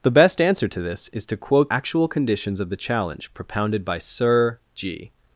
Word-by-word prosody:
The 130 - +4
best 180 +7 +7
answer 190 +3 +3
to 90 - -7
this 85 0 -6
is - - -7
to - - -4
quote 140 +1 +3
actual 165 +5 +1
conditions 105 -9 -2
of 95 -3 -4
the 100 - -4
challenge 100 -6 -4
propounded 105 -1 -3
by 85 -2 -3
Sir 120 +3 +2 0.2
G. 95 -4 -8
115 Hz, 190 wpm, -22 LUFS, 95-140 Hz, 0.2 s, best